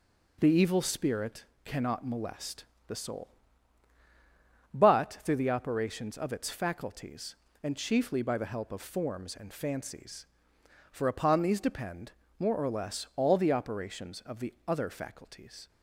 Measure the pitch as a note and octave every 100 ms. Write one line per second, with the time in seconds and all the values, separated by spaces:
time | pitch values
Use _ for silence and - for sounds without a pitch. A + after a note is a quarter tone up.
0 | _ _ _ _ D3+ E3 F3+ F#3 - -
1 | D3+ G#2+ A2 - - _ - C#3+ B2 A#2
2 | C3 A#2+ G#2+ - - - - _ _ A2
3 | - - - _ _ _ _ _ _ _
4 | _ _ _ _ _ _ _ C3+ G3+ A#2+
5 | - - - C#3+ B2+ B2 C3+ A2+ A2+ -
6 | A2 - D3 A#2+ - - F3 E3 G#2+ -
7 | G2 D2 - - _ _ D3 C#3 - A3+
8 | A#3+ C3 A#2+ A#2 G#2+ B2 A2 G2 - F#3
9 | D#3 F#2+ F#2 - G2+ - D3 C#3 - -
10 | - - - _ _ _ _ - - -
11 | C3 - D#3 D#3+ F3 G3+ C4+ - G2+ F2
12 | - _ _ _ F#3+ A3+ C#3 A2 G2 -
13 | - - C3+ F#3 F3 B2+ A#2+ G#2 F#2 -
14 | F2+ - - A2+ B2 _ - E3 G2 -
15 | - - - - - - - _